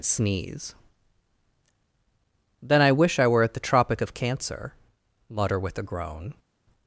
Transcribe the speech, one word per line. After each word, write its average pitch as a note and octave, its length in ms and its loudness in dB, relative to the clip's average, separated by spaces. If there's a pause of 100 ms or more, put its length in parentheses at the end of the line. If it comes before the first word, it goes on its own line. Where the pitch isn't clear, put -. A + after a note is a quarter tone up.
(Sneeze.) G2 680 -4 (1900)
"Then D3 220 4
I C#3 100 8
wish D#3+ 280 4
I B2+ 80 4
were A#2 160 4
at A2+ 100 0
the - 60 -8
Tropic - 420 0
of A2 140 -6
Cancer," - 580 -8 (560)
mutter G2+ 300 -2
with F#2 180 -6
a A2+ 60 -6
groan. E2+ 500 -10 (540)